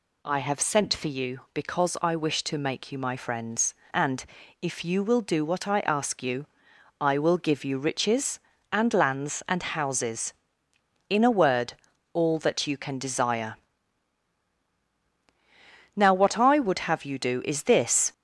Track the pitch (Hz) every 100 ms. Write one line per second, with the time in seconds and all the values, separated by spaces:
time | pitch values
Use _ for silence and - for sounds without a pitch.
0 | _ _ 147 143 135 143 - 214 202 -
1 | 160 131 127 127 _ - - - 175 -
2 | 170 165 156 - - 151 139 127 - 139
3 | 131 127 - 117 113 113 - - _ -
4 | 147 131 - - - _ 175 - 165 185
5 | 202 240 196 165 151 180 202 202 - 147
6 | - - 127 127 147 _ _ _ _ _
7 | 147 139 160 175 - 143 139 135 135 -
8 | 202 247 - - _ _ _ 202 233 208
9 | 143 135 143 - - 180 - 165 139 131
10 | 120 113 - _ _ _ _ _ _ _
11 | _ 208 240 208 151 123 120 - _ _
12 | _ 170 165 160 156 - - 139 - 135
13 | 135 127 123 117 110 - _ _ _ _
14 | _ _ _ _ _ _ _ _ _ _
15 | _ _ _ _ _ _ - - _ -
16 | 202 185 196 202 254 294 214 180 - 160
17 | 143 135 127 123 - 143 - 208 117 -
18 | - _